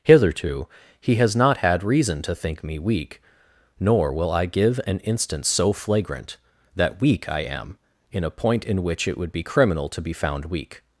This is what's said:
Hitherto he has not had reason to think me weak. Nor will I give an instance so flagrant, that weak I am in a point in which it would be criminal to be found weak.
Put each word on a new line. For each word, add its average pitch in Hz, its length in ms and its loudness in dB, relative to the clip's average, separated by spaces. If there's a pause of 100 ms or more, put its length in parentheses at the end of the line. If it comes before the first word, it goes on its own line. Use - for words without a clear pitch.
Hitherto 82 640 4 (320)
he 123 160 2
has 110 200 2
not 127 220 4
had 87 260 2
reason 104 400 0
to 90 120 -4
think - 280 -6
me 78 160 -6
weak. 87 420 -4 (580)
Nor 92 340 2
will 82 180 -2
I 85 140 0
give 104 400 2
an 95 140 -4
instance 107 480 -4
so 95 260 2
flagrant, 95 640 -4 (380)
that - 260 -2
weak 131 260 0
I 76 140 -4
am 69 360 -10 (340)
in 92 140 -4
a 78 60 -4
point 117 340 0
in 95 180 0
which 85 240 -2
it 92 100 -4
would 85 140 -6
be 82 100 -4
criminal 82 460 2
to - 140 -8
be 80 100 -6
found 73 340 -4
weak. 80 360 -8 (180)